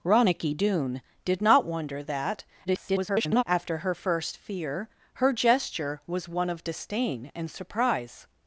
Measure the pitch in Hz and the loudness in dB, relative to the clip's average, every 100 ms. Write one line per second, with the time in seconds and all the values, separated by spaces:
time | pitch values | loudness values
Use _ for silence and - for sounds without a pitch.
0 | 170 220 220 170 156 151 208 185 135 127 | 4 4 4 2 -2 0 0 0 0 -4
1 | _ _ - 180 214 262 180 165 151 143 | _ _ -4 0 4 4 4 -4 -4 -8
2 | 147 139 147 214 - _ 180 190 - 190 | -4 -4 -2 -4 -10 _ -2 -2 0 -2
3 | 190 202 151 226 233 175 - 160 180 180 | 2 0 2 2 2 -2 0 -2 -2 -2
4 | 190 165 - - - 190 151 151 220 _ | 0 0 -2 -10 -8 -6 -4 -4 -6 _
5 | _ - 262 247 240 262 - - 143 147 | _ 0 2 4 4 4 2 -6 -6 -6
6 | - 180 175 170 175 170 - 160 - 214 | -4 -4 -2 -2 -2 -2 -4 -6 -6 -2
7 | 247 123 135 170 165 - - 214 247 151 | -2 -2 -6 -8 -8 -8 -8 -2 0 0
8 | 120 - - _ | -4 -16 -20 _